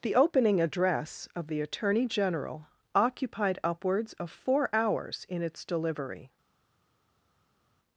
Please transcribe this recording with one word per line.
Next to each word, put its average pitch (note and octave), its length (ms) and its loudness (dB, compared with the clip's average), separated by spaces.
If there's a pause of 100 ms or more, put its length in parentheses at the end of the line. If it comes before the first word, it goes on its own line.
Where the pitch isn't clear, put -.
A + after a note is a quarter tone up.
The A3+ 120 -2
opening A#3+ 440 6
address E3 760 0
of E3+ 100 -4
the D3+ 160 -4
Attorney G#3 460 0
General D#3 580 -2 (300)
occupied G#3 680 0
upwards F#3+ 500 0
of E3+ 180 -8
four C4+ 420 0
hours A3 560 0
in F3 140 -2
its E3 200 -6
delivery. D3 680 -4 (1700)